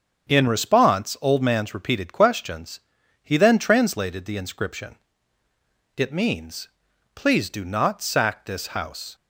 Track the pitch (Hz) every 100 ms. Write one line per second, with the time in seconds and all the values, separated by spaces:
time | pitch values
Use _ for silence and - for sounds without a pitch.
0 | _ _ - 139 131 110 - 226 220 98
1 | 107 - 139 139 131 113 104 101 - 120
2 | 90 - 220 240 - 80 80 - _ _
3 | _ _ _ 151 208 226 - 226 226 -
4 | 95 92 92 104 90 - 95 - 104 -
5 | _ _ _ _ _ _ _ _ _ -
6 | 127 156 226 92 80 - - _ _ _
7 | _ - 277 226 104 107 92 107 156 208
8 | - 143 110 - - 95 - 104 87 90
9 | - -